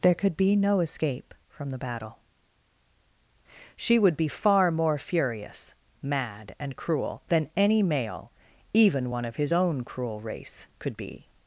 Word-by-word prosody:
There 180 -1 +6
could 195 -1 0
be 195 +3 +3
no 200 -1 +3
escape 155 -5 -1
from 145 -3 -9
the 130 - -5
battle. 120 -4 -7 1.6
She 235 0 +4
would 190 -8 +4
be 160 0 +1
far 195 +2 +3
more 160 -2 +1
furious, 130 - -1 0.3
mad, 120 -7 -4
and 140 -2 -6
cruel 160 -5 -3
than 160 -4 +2
any 210 +2 +4
male, 140 - -2 0.4
even 175 - +4
one 120 -1 -3
of 115 - -7
his 150 +2 0
own 170 -7 +1
cruel 120 -4 -6
race, 110 -1 -1
could - - -6
be. - - -11
150 Hz, 150 wpm, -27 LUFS, 125-185 Hz, 1.6 s, There